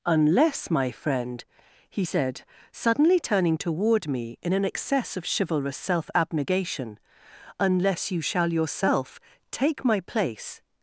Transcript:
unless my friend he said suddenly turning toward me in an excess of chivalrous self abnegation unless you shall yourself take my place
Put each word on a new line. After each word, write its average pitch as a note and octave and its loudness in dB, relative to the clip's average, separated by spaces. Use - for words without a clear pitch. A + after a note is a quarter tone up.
unless E3+ 4
my C3+ 2
friend B2 -4
he - -4
said C#3 -2
suddenly D4+ 4
turning F3 2
toward G3 0
me B2 -4
in E3+ -2
an G3 0
excess - -4
of E3 -6
chivalrous C#3+ -2
self - -2
abnegation D#3+ -2
unless F#3 0
you F3 -2
shall E3+ 0
yourself D#3+ 0
take C#4+ -2
my A3 2
place E3+ -4